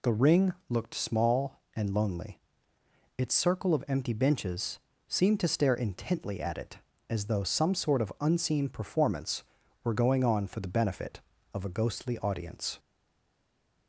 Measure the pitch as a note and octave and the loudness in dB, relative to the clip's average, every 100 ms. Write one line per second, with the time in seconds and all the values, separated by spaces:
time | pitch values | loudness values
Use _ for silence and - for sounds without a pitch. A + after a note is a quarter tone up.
0 | B2+ G#2+ C#3 F3 F#3+ - _ A#2 A2+ - | 2 4 6 6 4 -2 _ -4 -2 -8
1 | - A2+ A#2 B2+ C#3 - _ - G2+ G2+ | -2 2 2 2 -2 -10 _ -4 0 0
2 | G#2+ F2 F#2 - _ _ _ _ _ _ | 0 -2 -8 -14 _ _ _ _ _ _
3 | _ - - - F3+ F3+ F#3+ D3+ - C3+ | _ -6 -2 0 0 0 0 0 0 -2
4 | B2 G#2+ C3+ C#3+ F#2+ F2 - - _ _ | 0 0 2 2 0 -4 -6 -10 _ _
5 | _ - G3 G#3+ E3 - C#3 B2 A2+ F#2 | _ 2 2 2 0 2 2 2 -2 -4
6 | - F3+ G2+ G2 D#2+ D2+ - - _ _ | -2 -2 -2 -4 -4 -4 -10 -16 _ _
7 | - A2+ G2+ G#2 F#2+ - E3 G3 - C3+ | -4 -4 0 0 0 0 0 0 0 0
8 | G#2+ - D3+ E3+ - D3+ C#3 - G#2 - | 0 -2 0 0 0 -2 -2 -4 -4 0
9 | C3+ D#2 D2+ - - _ _ _ A#2+ A2 | 2 0 -6 -10 -10 _ _ _ -4 2
10 | A#2+ C3 B2+ G#2+ G2 - F#2+ A2+ G#2+ - | 2 4 2 2 -2 -6 -2 0 0 -2
11 | - - _ _ _ G2+ F#2+ F2+ A#2 - | -10 -10 _ _ _ -6 -4 -2 -2 -2
12 | - A#2 G#2 F2+ E2+ - - - _ _ | -6 -2 -2 -2 -8 -8 -8 -8 _ _
13 | _ _ _ _ _ _ _ _ | _ _ _ _ _ _ _ _